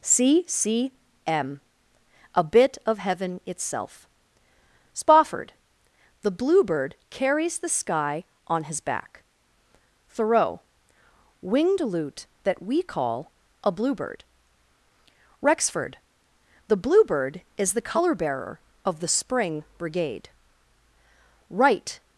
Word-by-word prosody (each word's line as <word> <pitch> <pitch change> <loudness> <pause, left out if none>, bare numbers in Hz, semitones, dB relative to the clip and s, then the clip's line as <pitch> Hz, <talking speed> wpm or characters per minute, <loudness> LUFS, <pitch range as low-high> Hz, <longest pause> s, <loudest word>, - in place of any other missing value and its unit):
C 280 +8 +6
C 250 -3 0 0.3
M 140 -3 -2 0.7
A 180 - +4
bit 235 - +5
of 220 0 +2
heaven 185 -2 -4
itself. 180 - -7 0.9
Spofford. 315 -1 +5 0.7
The 210 - +1
bluebird 315 - +2
carries 310 +6 0
the 345 -1 -6
sky 155 - -1 0.2
on 165 -2 -1
his 155 0 -5
back. - - -7 0.9
Thoreau. 225 0 +1 0.8
Winged 315 - +2
lute 170 - -5 0.2
that 190 -2 -1
we 260 - 0
call 125 - -5 0.3
a 205 - +3
bluebird. 245 +9 -4 1.2
Rexford. 300 +3 +1 0.7
The 215 - +3
bluebird 190 - +3 0.2
is 200 -1 +2
the 235 - -1
color 335 +3 +1
bearer 150 - -5 0.2
of 185 -5 -2
the 170 - -6
spring 175 -7 +1
brigade. 170 -1 -5 1.2
Wright. - - +3
205 Hz, 100 wpm, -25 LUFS, 165-275 Hz, 1.2 s, C